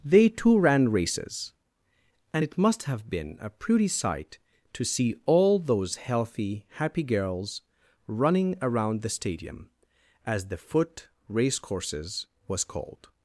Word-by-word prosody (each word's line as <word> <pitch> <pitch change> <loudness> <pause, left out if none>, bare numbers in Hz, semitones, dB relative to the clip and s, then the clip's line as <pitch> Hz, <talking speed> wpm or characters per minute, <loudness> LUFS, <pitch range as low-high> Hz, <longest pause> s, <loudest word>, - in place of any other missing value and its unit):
They 200 +10 +8
too 230 +1 +5
ran 140 - +6
races; 90 -6 -2 0.8
and 155 - +2
it 155 -1 -3
must 220 +4 +3
have 125 -6 -6
been 80 -4 -6
a 105 - -8
pretty 215 - +2
sight 185 - -3 0.3
to - - -4
see 120 -3 +1
all 195 +5 +6
those 100 - -1
healthy, 110 -3 -4
happy 155 +2 -2
girls 100 - -3 0.4
running 180 +11 +2
around 110 -4 0
the 115 - -3
stadium, 95 -6 -6 0.6
as 100 -4 -3
the 95 -3 -7
foot 165 - -2 0.2
race 115 +5 +1
courses 80 +8 -6 0.2
was - - 0
called. - - -11
120 Hz, 135 wpm, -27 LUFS, 105-165 Hz, 0.8 s, They